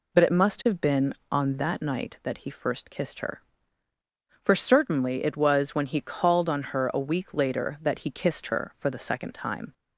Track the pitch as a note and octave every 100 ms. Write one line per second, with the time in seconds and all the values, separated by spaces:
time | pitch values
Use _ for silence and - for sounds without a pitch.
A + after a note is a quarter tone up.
0 | _ - E3+ F3+ G3+ - A#3+ F#3+ D3 C#3
1 | C#3 - _ C#3+ C#3 C3+ D3 - D3+ B2+
2 | - - C3 - - - B2+ B2 - -
3 | C#3+ - - - _ _ _ _ _ _
4 | _ _ _ _ - F#3+ - C4+ C#4+ D3
5 | B2+ B2+ D3+ D3 D3 C#3+ C#3+ D3 C#3 D3
6 | - - F3 F3 E3+ C#3+ C3+ C3+ B2+ C#3
7 | C#3 F3 - D3 C3+ B2+ - D3 D#3 -
8 | D3+ - F3 - - - - _ F#3 -
9 | - - - - A#2 E2+ - _ _